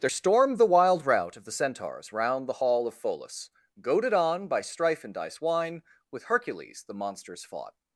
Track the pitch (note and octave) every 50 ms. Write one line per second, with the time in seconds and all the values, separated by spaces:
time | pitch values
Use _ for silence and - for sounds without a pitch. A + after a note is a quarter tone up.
0 | - C3 - - - F#3 G#3 B3 C4+ C#4 C4 G3+ A#3 G3 F3 F3 F3+ F#3 F#3 E3+
1 | C#3+ C3+ B2 G2+ F2 F2 - A2+ G2 A2 - - D3+ C3+ A#2+ - - D2+ B1 C2
2 | - - G#2 G#2+ A2+ A#2+ C3 C3+ C3 B2+ B2 - C3 B2 B2 A#2+ A#2+ A#2 G#2+ -
3 | - A2 F2 D2 C2 - - - - - _ _ _ _ _ G#2 F#2 A#2 C#3+ G#3
4 | A3+ B3+ A3 F#3 E3 D#3+ E3+ F#3 G3+ F3+ C3 G#2+ G2 - - - E3 E3 D#3+ -
5 | - A2 F2+ F#2 E2 E2 - - D3+ E3 E3 E3+ E3 E3 E3+ E3 _ _ _ _
6 | _ _ - B2+ - - A#3+ - - - A2 E2 C2+ G#1 - - - - G#2 G2+
7 | G2+ G2+ F#2+ - - - F2+ F2 - - G2 D2+ A1 G1+ _ _ _ _ _